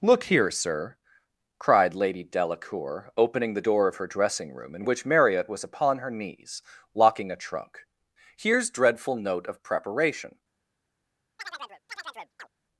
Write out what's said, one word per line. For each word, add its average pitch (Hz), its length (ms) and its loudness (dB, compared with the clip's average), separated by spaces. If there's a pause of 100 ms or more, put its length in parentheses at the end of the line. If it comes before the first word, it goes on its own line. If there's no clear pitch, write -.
"Look 233 200 6
here, 120 260 4
sir," 82 480 -4 (640)
cried 95 340 6
Lady 92 300 -2
Delacour, 85 920 -6
opening 117 380 2
the 101 80 -2
door 104 300 2
of 90 80 -4
her 92 100 -6
dressing 98 460 -2
room, 62 200 -14
in 95 120 -12
which 123 200 -2
Marriott 127 440 4
was 104 160 -8
upon 135 340 -2
her 127 120 -10
knees, 107 520 -12 (320)
locking 110 380 4
a 82 40 -8
trunk, - 480 -12 (520)
"here's 233 320 0
dreadful 123 480 2
note 95 300 -4
of 101 140 -12
preparation." 120 800 -4 (2500)